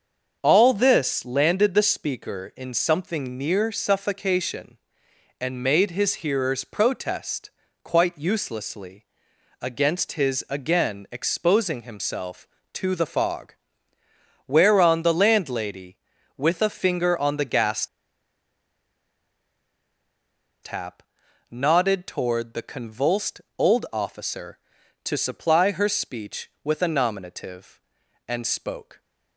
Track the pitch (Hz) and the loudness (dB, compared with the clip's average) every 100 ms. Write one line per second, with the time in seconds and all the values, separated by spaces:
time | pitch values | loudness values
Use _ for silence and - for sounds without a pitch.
0 | _ _ _ _ 143 185 247 208 262 202 | _ _ _ _ 4 8 6 6 4 4
1 | 127 - 123 131 151 180 208 180 202 - | 2 -6 -2 2 2 2 2 2 0 -2
2 | 151 127 - 98 95 - 131 120 - 165 | -4 -4 -6 -6 -8 -10 -8 -4 0 0
3 | 180 165 131 127 143 190 220 214 - 196 | -2 -6 -6 -4 -2 -2 -2 -4 -2 0
4 | - 190 196 185 - 98 - _ _ _ | 0 -4 -2 -2 -2 -8 -12 _ _ _
5 | _ _ _ _ 127 127 127 156 196 175 | _ _ _ _ -6 -2 0 2 2 0
6 | 202 - 151 135 131 131 - - 226 262 | -2 -2 -2 0 0 -2 -6 0 2 2
7 | - 90 - - - _ _ _ - 165 | -4 -4 -6 -10 -12 _ _ _ 0 2
8 | 175 - 156 214 - 110 - 107 92 98 | 2 0 -2 -2 -2 -8 -8 -12 -14 -14
9 | _ _ _ _ _ _ 131 120 139 175 | _ _ _ _ _ _ -8 0 0 0
10 | - - 135 131 - 143 131 175 131 101 | -6 0 0 0 -6 -6 0 0 0 -4
11 | 101 120 - - 175 208 185 127 113 104 | -12 -8 -6 0 2 2 2 -6 -8 -8
12 | - 107 92 - - _ _ - 185 170 | -6 -4 -6 -10 -20 _ _ -4 -2 0
13 | 160 139 107 78 55 _ _ _ _ _ | 0 0 0 -2 -10 _ _ _ _ _
14 | _ _ _ _ - 147 196 202 175 165 | _ _ _ _ 2 4 6 6 6 4
15 | 165 165 208 220 151 120 107 95 92 _ | 2 4 4 4 2 -2 -2 -6 -14 _
16 | _ _ _ - 147 180 214 - 185 180 | _ _ _ -2 0 2 -2 0 0 2
17 | 175 175 143 147 131 123 107 110 - _ | 0 2 0 0 0 2 0 -2 -8 _
18 | _ _ _ _ _ _ _ _ _ _ | _ _ _ _ _ _ _ _ _ _
19 | _ _ _ _ _ _ _ _ _ _ | _ _ _ _ _ _ _ _ _ _
20 | _ _ _ _ _ _ - 98 90 _ | _ _ _ _ _ _ -10 -8 -8 _
21 | _ _ _ _ _ 120 139 170 180 196 | _ _ _ _ _ -4 2 4 2 -2
22 | - - 123 117 117 117 - 135 113 110 | -4 -4 0 -2 -2 -8 -8 -10 -10 -2
23 | 143 202 - - _ - 160 233 - 110 | 0 0 -4 -10 _ 0 2 2 0 -4
24 | 101 - - 98 87 - _ _ _ _ | -4 -6 -10 -8 -12 -16 _ _ _ _
25 | - 143 - - - 160 196 170 202 - | -6 -4 -4 -4 2 4 2 0 -2 -2
26 | - 120 104 - - _ 147 151 170 151 | -6 -8 -8 -12 -14 _ -4 -2 0 0
27 | 120 104 90 - 95 92 - _ _ _ | 0 -2 -10 -12 -12 -12 -16 _ _ _
28 | _ _ - 120 117 - - 87 - - | _ _ -8 -6 -4 -6 -6 -8 -12 -20
29 | _ _ _ | _ _ _